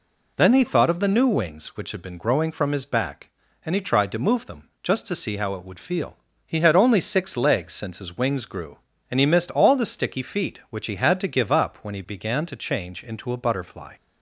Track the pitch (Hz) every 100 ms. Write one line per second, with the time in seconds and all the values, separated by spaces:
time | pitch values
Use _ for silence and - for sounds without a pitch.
0 | _ _ _ - 175 262 240 123 123 170
1 | 196 208 269 160 85 76 - - 95 95
2 | 90 87 110 139 160 - 143 143 - 117
3 | 82 - - _ _ _ - 190 - 110
4 | 101 110 156 240 - 78 - _ - 220
5 | - 175 - 101 101 95 92 92 - 175
6 | 117 - _ _ _ 165 165 165 254 233
7 | - 190 185 123 143 110 85 - 95 90
8 | 90 87 131 139 - 98 78 - _ _
9 | _ 127 143 170 - 139 202 269 220 -
10 | 127 - - 208 170 - _ 107 - 95
11 | 127 185 160 131 107 151 117 - 104 101
12 | 92 101 110 127 165 113 - 127 90 90
13 | 123 110 127 120 120 98 85 - 76 -
14 | _ _